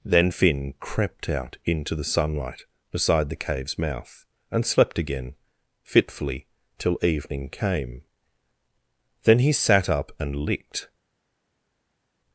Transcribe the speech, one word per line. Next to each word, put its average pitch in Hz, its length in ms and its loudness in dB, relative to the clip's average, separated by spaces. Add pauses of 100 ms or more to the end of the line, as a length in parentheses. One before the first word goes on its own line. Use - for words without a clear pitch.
Then 90 280 4
Finn 69 500 0
crept - 500 -4
out 65 360 -4
into 80 300 -2
the 73 100 -4
sunlight 76 600 -2 (260)
beside 78 380 2
the 80 140 -8
cave's 67 340 -4
mouth, 71 480 -6 (260)
and 113 140 0
slept - 320 2
again, 67 380 -4 (480)
fitfully, - 640 0 (320)
till 90 240 0
evening 71 460 -2
came. 69 540 -4 (1200)
Then 113 140 8
he 143 140 4
sat 98 360 2
up 73 300 -2
and 71 160 -2
licked - 540 -6 (1500)